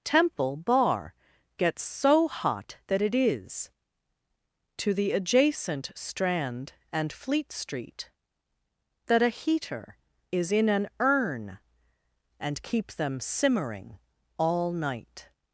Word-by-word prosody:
Temple 305 Hz, -, +3 dB
Bar 245 Hz, -, +2 dB, 0.4 s
gets -, -, +1 dB
so 305 Hz, +4 st, +4 dB
hot -, -, -3 dB
that 195 Hz, 0 st, +1 dB
it 210 Hz, +1 st, +1 dB
is, 255 Hz, -2 st, 0 dB, 1.1 s
to 205 Hz, -, +1 dB
the 200 Hz, 0 st, 0 dB
adjacent 195 Hz, -, +2 dB
Strand 150 Hz, -8 st, -3 dB, 0.2 s
and 155 Hz, -2 st, -2 dB
Fleet 290 Hz, +2 st, -2 dB
Street, -, -, -7 dB, 1.0 s
that 235 Hz, -1 st, +5 dB
a 240 Hz, -, +6 dB
heater 320 Hz, +7 st, -3 dB, 0.3 s
is 180 Hz, 0 st, -1 dB
in 215 Hz, +1 st, +4 dB
an 200 Hz, 0 st, +1 dB
urn, 155 Hz, -, +1 dB, 0.8 s
and 145 Hz, -1 st, -4 dB
keep 225 Hz, -3 st, -3 dB
them 140 Hz, -5 st, -3 dB
simmering 120 Hz, -, -1 dB, 0.4 s
all 175 Hz, +2 st, +1 dB
night. 140 Hz, -9 st, -6 dB
195 Hz, 110 wpm, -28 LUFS, -, 1.1 s, a